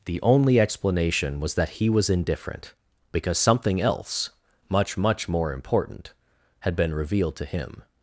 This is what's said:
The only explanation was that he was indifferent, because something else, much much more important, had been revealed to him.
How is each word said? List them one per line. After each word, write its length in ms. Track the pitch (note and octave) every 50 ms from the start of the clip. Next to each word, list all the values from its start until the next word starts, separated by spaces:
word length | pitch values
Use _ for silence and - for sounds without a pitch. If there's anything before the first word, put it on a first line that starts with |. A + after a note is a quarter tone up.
| _
The 160 | - E2+ E2+
only 380 | - A2 C3 C#3+ C#3 C3+ B2+ A#2
explanation 800 | G#2+ - - - - G2 F2+ F2 E2+ E2+ E2 - D2+ C#2 C#2+ C#2+
was 140 | D2+ - -
that 240 | - D#2+ - -
he 120 | - G#2+ A2+
was 200 | A2 G#2+ F#2 F#2
indifferent, 640 | F#2+ F2+ E2 E2+ D#2 - - - - - - - _ _ _ _ _ _ _ _
because 260 | - E2+ - - -
something 420 | - - A#2 A2+ A#2 - G#2+ F#2+ F#2
else, 520 | F#2+ A#2+ - - - - - - - - _ _ _ _ _ _ _ _
much 280 | F#2 G2 G2 - -
much 300 | - F#2+ A2 G#2+ - -
more 240 | - E2+ E2+ E2 D2+
important, 640 | C#2 C#2 - - A#2+ G#2 - - - - - - _ _ _ _ _ _ _ _ _ _
had 160 | - G2 F2
been 200 | E2 E2+ D#2+ D#2
revealed 400 | D#2 D2+ D2 G2+ G2+ F2+ D#2 D2
to 80 | - G#2
him. 380 | - - E2+ C#2+ - - - - _ _ _